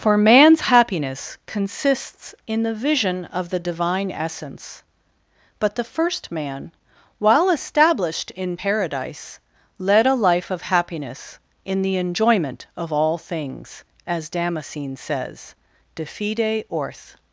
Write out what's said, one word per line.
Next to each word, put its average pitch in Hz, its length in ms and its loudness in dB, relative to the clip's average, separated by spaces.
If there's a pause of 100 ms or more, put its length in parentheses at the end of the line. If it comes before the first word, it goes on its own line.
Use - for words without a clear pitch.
For 208 160 4
man's 262 440 8
happiness 175 840 2
consists - 880 -2 (140)
in 220 160 -2
the 226 100 -2
vision 214 520 -2
of 175 260 -6
the 185 80 0
Divine 175 520 -2
Essence. - 680 -8 (800)
But 208 160 0
the 240 80 -2
first - 480 -4
man, 147 400 -6 (480)
"while 277 320 4
established 294 800 0
in 185 260 -4
paradise, 147 880 -4 (360)
led 202 300 4
a 269 80 4
life 180 360 2
of 180 200 -6
happiness 156 720 -2 (240)
in 190 180 0
the 190 140 0
enjoyment 180 720 0 (100)
of 160 160 -6
all 156 260 2
things," 135 640 -8 (240)
as 170 220 -4
Damascene 156 680 -4
says 127 640 -8 (400)
(De 156 100 -6
Fide 220 640 -2
Orth. 139 480 -6 (160)